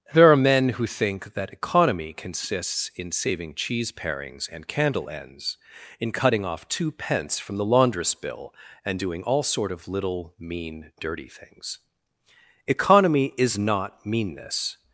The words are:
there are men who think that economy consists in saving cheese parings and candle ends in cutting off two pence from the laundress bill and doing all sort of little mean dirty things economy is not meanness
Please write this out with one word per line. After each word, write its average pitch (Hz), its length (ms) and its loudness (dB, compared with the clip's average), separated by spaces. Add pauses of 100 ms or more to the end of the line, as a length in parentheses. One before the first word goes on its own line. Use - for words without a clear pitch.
(120)
there 165 160 12
are 151 60 10
men 131 340 4
who 117 180 -2
think 101 480 -4
that 98 180 -6
economy 101 580 2
consists - 840 -6
in 87 180 -8
saving 85 420 -4
cheese 117 380 -4
parings 69 580 -8
and 80 160 -14
candle 120 420 -2
ends 69 480 -10 (440)
in 113 100 -2
cutting 117 320 0
off 85 240 -6
two 160 240 -4
pence - 480 -4
from - 160 -10
the 101 80 -2
laundress 110 500 4
bill 65 400 -10 (300)
and 95 160 -4
doing 87 240 -4
all 135 220 0
sort 101 280 -2
of 85 160 -10
little 92 520 -4
mean 82 500 -10 (100)
dirty 80 280 -6
things - 500 -16 (880)
economy 160 720 4
is 123 180 2
not 101 480 -2
meanness 104 760 -4 (160)